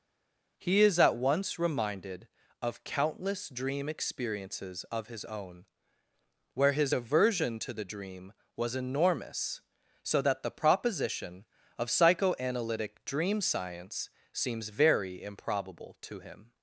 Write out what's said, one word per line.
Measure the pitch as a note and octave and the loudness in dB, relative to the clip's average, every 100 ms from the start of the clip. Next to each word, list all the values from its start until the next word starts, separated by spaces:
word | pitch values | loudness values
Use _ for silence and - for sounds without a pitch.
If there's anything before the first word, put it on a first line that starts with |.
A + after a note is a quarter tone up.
| _ _ _ _ _ _ | _ _ _ _ _ _
He | - G3 | 2 6
is | G#3 E3+ | 6 8
at | D3 A2+ | 4 6
once | B2+ E3+ G3 - | 2 2 -2 -2
reminded | E3+ C#3 G#2+ G2 F#2+ F#2 A#2 _ _ _ | 0 2 0 -2 -8 -10 -12 _ _ _
of | A#2+ - | -4 -4
countless | - - D#3 - F#3+ G3 - | -6 0 0 -2 -6 -6 -8
dream | A#2+ C3 C#3 C#3+ | -6 -4 -2 -4
experiences | D#3 - - A#2 G#2 F#2+ - F#2+ F2+ | -6 -8 -4 -4 -4 -6 -8 -8 -8
of | - A2+ A2 | -6 -6 -6
his | A2+ | -12
own, | - A2 F#2 F2+ F2+ _ _ _ _ _ _ _ _ | -8 -8 -10 -14 -20 _ _ _ _ _ _ _ _
where | - C#3 | 2 2
his | C#3 C#3 | 4 2
aversion | C3+ A#2+ D3+ A3 F3+ C3+ A2+ | 2 2 4 4 4 -2 -2
to | - | -6
the | A2 | -6
dream | G2 G#2 G2 F#2 F#2+ _ _ - | -6 -8 -8 -10 -14 _ _ -4
was | A#2 B2+ | -2 -2
enormous, | B2+ C#3 F3+ D3 D2+ - - - _ _ _ _ | -2 2 4 2 -4 -8 -8 -10 _ _ _ _
so | - D3 | -2 2
that | C3+ C3+ | 2 0
the | A#2 | -4
proposition | - D3+ F#3 A#3+ F3 A#2 - F#2 F2+ - _ _ - | 2 4 4 2 0 -4 -4 -8 -10 -18 _ _ -6
of | A#2+ | -2
psychoanalytic | - E3+ F3+ F#3+ - B2+ B2 A2+ A2 G#2+ _ | 6 6 6 0 0 -2 -2 -2 -2 -4 _
dream | - C#3+ F3+ G#3+ | -6 -2 0 0
science | - G2+ F#2 F2 F#2 - - _ _ | -2 -2 -4 -8 -10 -10 -10 _ _
seems | - C3 A#2 G#2+ | -6 -4 -4 -6
very | G#2+ D#3+ B2 F#2+ F#2 | 4 4 6 0 -6
improbable | G2+ G2+ - G#2 F#2+ E2+ - - | -8 -8 -2 -2 -4 -10 -14 -14
to | - G2+ | -12 -10
him. | F2+ F2 A2+ _ | -10 -16 -18 _